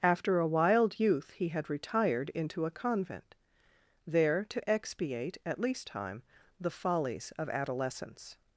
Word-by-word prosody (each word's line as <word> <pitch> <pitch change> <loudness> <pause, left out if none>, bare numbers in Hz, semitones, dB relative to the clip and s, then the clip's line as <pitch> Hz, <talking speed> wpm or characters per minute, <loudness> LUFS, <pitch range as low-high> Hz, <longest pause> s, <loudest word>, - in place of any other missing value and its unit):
After 180 +1 +5
a 165 - +3
wild 205 +7 +5
youth, 205 -10 +3
he 180 -3 -2
had 155 -2 -4
retired 150 - +1
into 165 +1 -3
a 160 - -3
convent, 210 -2 -3 0.7
there 165 +2 +4
to 240 -1 -5
expiate, 175 - -2
at 165 0 -3
least 250 +3 -2
time, 100 +3 -7 0.4
the 175 -1 -1
follies 165 -8 -2
of 155 - -4
adolescence. 130 -2 -4
165 Hz, 140 wpm, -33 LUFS, 150-200 Hz, 0.7 s, After